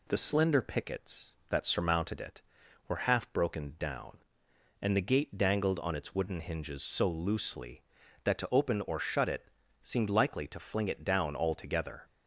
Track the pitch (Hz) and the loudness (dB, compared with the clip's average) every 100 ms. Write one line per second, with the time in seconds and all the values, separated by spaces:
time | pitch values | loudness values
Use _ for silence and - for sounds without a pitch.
0 | _ 101 - 147 160 143 - - - - | _ 2 4 4 4 4 2 -4 -4 -10
1 | - - - _ _ 78 - - 85 85 | -6 -8 -10 _ _ 0 2 0 2 2
2 | 82 85 - - _ _ - - - 87 | 0 -6 -10 -12 _ _ -20 -20 -6 -2
3 | - 123 - - 85 - 73 73 76 64 | 2 2 2 0 0 -2 -8 -6 -6 -6
4 | - - _ _ _ _ _ _ 101 98 | -10 -18 _ _ _ _ _ _ 2 2
5 | 101 131 147 98 98 101 98 90 85 76 | 4 2 2 0 2 4 2 0 -2 -4
6 | - 95 95 87 80 82 78 73 - - | -2 -2 -2 -4 -4 -6 -4 -6 -4 0
7 | 101 80 87 107 - - 62 64 _ _ | 0 0 0 0 -2 -4 -10 -14 _ _
8 | - - - 95 - 127 143 107 92 80 | -20 -4 -2 -2 2 2 2 -2 0 -4
9 | - - 113 69 - _ _ _ - 123 | -2 0 0 -2 -8 _ _ _ -4 0
10 | 104 101 135 - 76 - - 107 104 78 | 2 2 2 -2 -8 -10 -6 -2 -2 -2
11 | 78 95 78 69 82 78 73 82 - - | 0 0 0 0 -2 -2 -2 -2 -2 -12
12 | - _ | -18 _